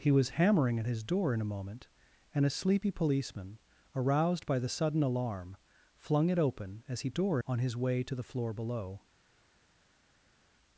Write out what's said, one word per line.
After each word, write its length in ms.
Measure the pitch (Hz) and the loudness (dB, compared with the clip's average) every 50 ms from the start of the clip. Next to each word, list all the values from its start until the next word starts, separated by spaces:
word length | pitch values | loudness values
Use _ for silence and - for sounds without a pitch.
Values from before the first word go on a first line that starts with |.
He 100 | - 147 | 4 6
was 180 | 139 135 131 - | 6 6 4 2
hammering 500 | - - 170 202 214 170 135 123 120 113 | 2 2 4 6 6 4 4 2 0 0
at 80 | 107 | 0
his 160 | 123 120 110 110 | -2 -4 -4 -2
door 280 | 110 175 202 196 143 | -2 -2 0 0 0
in 100 | 120 113 | 0 0
a 100 | 110 107 | -2 -2
moment, 360 | 104 98 98 98 107 127 - - _ _ _ _ _ _ _ _ - | -4 -6 -6 -8 -10 -14 -16 -20 _ _ _ _ _ _ _ _ 0
and 100 | 147 139 | 2 2
a 60 | 143 | 2
sleepy 400 | - - - 190 196 196 - 202 | 2 0 2 2 2 4 2 0
policeman, 680 | - - 170 151 139 139 135 - - 104 92 95 104 - _ _ _ _ _ _ _ | 0 0 0 2 2 0 -2 -4 -10 -10 -10 -10 -14 -18 _ _ _ _ _ _ _
aroused 520 | 135 123 135 139 147 160 175 180 165 - | 0 2 2 2 4 2 2 0 -2 -2
by 100 | - 139 | -2 0
the 100 | 127 120 | 0 0
sudden 360 | 123 - - 160 156 151 160 147 | -2 -2 0 0 2 2 2 2
alarm, 540 | 131 123 123 123 120 101 92 87 90 98 - _ _ _ _ _ _ _ | 2 2 0 -2 -4 -4 -6 -8 -12 -14 -18 _ _ _ _ _ _ _
flung 340 | _ - - 151 147 156 180 | _ -4 0 2 2 2 2
it 100 | 185 170 | 2 2
open 440 | 156 131 - - 104 92 95 110 - | 2 2 0 -2 -10 -10 -10 -14 -10
as 140 | - 127 - | -8 -8 -6
he 100 | - 131 | -6 -4
door 280 | - - 185 202 165 123 - | -2 -2 -2 0 0 -2 -2
on 140 | - 127 117 | -2 -2 0
his 160 | 123 127 113 | 0 -2 -2
way 300 | 120 127 127 127 127 127 | -2 0 0 0 0 -2
to 100 | - 135 | -4 -6
the 80 | 123 117 | -6 -8
floor 300 | - - 123 117 113 107 | -6 -6 -4 -4 -4 -4
below. 480 | 113 113 113 120 113 98 92 95 104 _ _ _ _ _ _ _ _ _ _ _ _ _ _ _ _ _ _ _ _ _ _ _ _ _ _ _ _ _ _ _ _ _ _ _ | -6 -6 -4 -4 -6 -6 -8 -10 -12 _ _ _ _ _ _ _ _ _ _ _ _ _ _ _ _ _ _ _ _ _ _ _ _ _ _ _ _ _ _ _ _ _ _ _